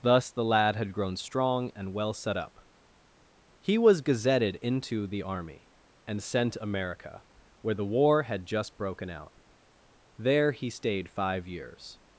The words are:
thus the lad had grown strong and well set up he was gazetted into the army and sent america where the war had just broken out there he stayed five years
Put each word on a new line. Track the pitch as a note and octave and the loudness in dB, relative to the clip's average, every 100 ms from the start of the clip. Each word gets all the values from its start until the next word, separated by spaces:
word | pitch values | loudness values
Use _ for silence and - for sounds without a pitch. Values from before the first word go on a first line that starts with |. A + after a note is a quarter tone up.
thus | B2 B2+ - | 6 4 4
the | - | -4
lad | A2+ A2 G#2+ | 2 4 4
had | G#2+ G#2 | 2 -4
grown | G2 F#2+ | -2 -2
strong | F#2 - C3+ B2+ B2+ B2 | -2 -4 -2 0 0 -4
and | - F#2+ | -8 -6
well | G2 G#2+ | -2 -4
set | G#2+ A2 F#2 | -4 -4 -4
up | D#2+ - - _ _ _ _ _ _ _ _ _ | -6 -14 -20 _ _ _ _ _ _ _ _ _
he | - A3 | 0 6
was | A#3 F3+ | 6 6
gazetted | C#3 A#2+ A#2+ C3 G#2+ - | 4 2 4 4 2 0
into | A#2+ C3 - A2 | -2 -2 -2 -4
the | G2+ G2+ | -2 -4
army | F#2 F#2+ E2 C#2 _ _ _ _ - | -4 -6 -8 -14 _ _ _ _ -8
and | G#2 | -8
sent | - B2 A#2+ - | -2 0 0 -2
america | G#2 G2 F#2 F2 - - _ - _ _ | -4 -2 -4 -8 -14 -18 _ -20 _ _
where | A2+ | -4
the | G#2 | -2
war | G2+ A#2 D3 D3+ | 0 4 4 4
had | B2 G2+ | 2 -6
just | F2+ G#2+ G#2+ | -2 -4 -4
broken | - G2 F2+ F#2 | -6 -6 -6 -10
out | D#2+ - _ _ _ _ _ _ _ _ - | -10 -14 _ _ _ _ _ _ _ _ -2
there | A#2 D3 D3 | 2 4 2
he | C3 B2 | 0 -8
stayed | - A#2+ G2 F2+ | -4 -2 -2 -4
five | - F#2+ F#2 F2+ | -4 -2 -2 -6
years | F2 C2 - - - _ | -12 -12 -16 -20 -20 _